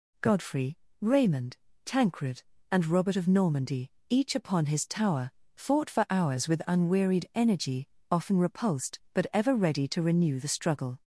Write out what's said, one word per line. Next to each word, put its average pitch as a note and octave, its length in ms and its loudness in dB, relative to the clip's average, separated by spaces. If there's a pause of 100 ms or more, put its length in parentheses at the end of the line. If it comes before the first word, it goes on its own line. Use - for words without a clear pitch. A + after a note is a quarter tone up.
(200)
Godfrey, D#3+ 560 0 (240)
Raymond, G3+ 560 2 (260)
Tancred, E3+ 600 -2 (280)
and F#3 140 2
Robert F3+ 320 0
of F3+ 100 -2
Normandy, D3 640 0 (200)
each C4 260 0
upon F3 300 0
his D3+ 200 -2
tower, D#3 460 -2 (240)
fought D4 320 0
for G#3+ 220 0
hours D3+ 380 0
with D#3+ 200 0
unwearied F3+ 680 0
energy, D#3+ 540 0 (240)
often F3 260 0
repulsed, F3 600 -2 (140)
but F#3 180 0
ever A3 220 2
ready D3+ 340 0
to - 140 -4
renew E3 360 2
the C#3 100 -6
struggle. C3+ 520 -4 (180)